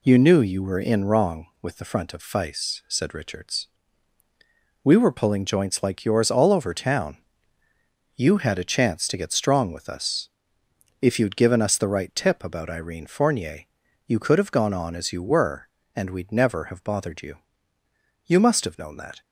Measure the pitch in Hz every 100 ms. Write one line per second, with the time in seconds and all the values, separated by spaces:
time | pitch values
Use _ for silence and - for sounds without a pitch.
0 | 131 127 143 175 104 92 95 92 - 107
1 | 98 110 87 80 80 _ 87 - - 104
2 | 92 80 - 104 80 - - - _ -
3 | 80 80 80 - - - - _ _ _
4 | _ _ _ _ _ _ _ _ 131 196
5 | 226 - 107 101 95 98 98 - 98 92
6 | 113 110 113 120 165 196 95 85 127 139
7 | 76 73 _ _ _ _ _ _ _ _
8 | _ - 127 202 123 92 90 - 120 80
9 | - 90 87 - - 139 101 71 - 67
10 | - - - _ _ _ _ _ _ _
11 | 127 - 104 - 117 120 107 - 101 101
12 | 90 - 190 175 87 85 80 82 82 85
13 | 73 - 147 135 80 76 - _ _ _
14 | _ 113 - 160 202 135 107 92 85 85
15 | 87 90 92 160 95 67 - _ _ -
16 | 92 92 90 110 127 85 73 90 - 104
17 | 87 78 71 71 _ _ _ _ _ _
18 | _ _ _ 175 233 - 98 80 78 78
19 | - - _